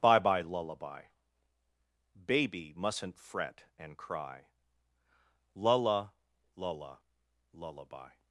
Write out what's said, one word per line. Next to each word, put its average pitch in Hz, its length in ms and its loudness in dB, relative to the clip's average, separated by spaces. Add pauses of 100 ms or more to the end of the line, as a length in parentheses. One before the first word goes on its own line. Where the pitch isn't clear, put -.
Bye, 117 160 8
bye, 95 240 4
lullaby; 80 640 -10 (1200)
Baby 92 480 -2
mustn't 92 460 -6
fret - 460 -8 (120)
and 78 200 -16
cry; 69 480 -10 (1080)
Lulla, 107 600 2 (400)
lulla, 76 460 -8 (500)
lullaby. 71 600 -16 (200)